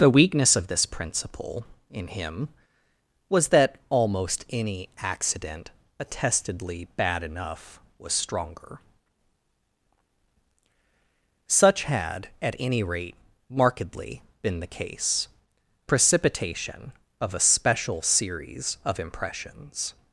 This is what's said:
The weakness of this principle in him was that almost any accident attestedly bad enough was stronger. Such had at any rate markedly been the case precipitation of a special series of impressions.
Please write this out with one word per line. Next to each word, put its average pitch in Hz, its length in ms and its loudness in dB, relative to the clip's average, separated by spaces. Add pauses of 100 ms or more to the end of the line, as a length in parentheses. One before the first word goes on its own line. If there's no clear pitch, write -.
The 147 80 10
weakness 143 460 6
of 87 100 0
this - 220 -2
principle - 760 -8 (280)
in 90 160 -10
him 90 420 -8 (800)
was 180 200 4
that 143 260 6 (140)
almost 101 600 0
any 104 480 -6
accident 85 720 -6 (300)
attestedly 90 960 -4
bad 87 260 0
enough 82 580 -10 (200)
was - 120 -8
stronger. - 680 -4 (2750)
Such - 380 6
had 92 460 -4 (120)
at - 160 -2
any 127 240 0
rate 87 320 -4 (340)
markedly 123 760 0 (180)
been 90 180 -2
the 82 60 -8
case - 600 -4 (580)
precipitation - 1080 0 (280)
of 95 140 -4
a 87 60 -4
special - 600 2
series - 840 -4
of 98 120 -2
impressions. - 960 -8 (200)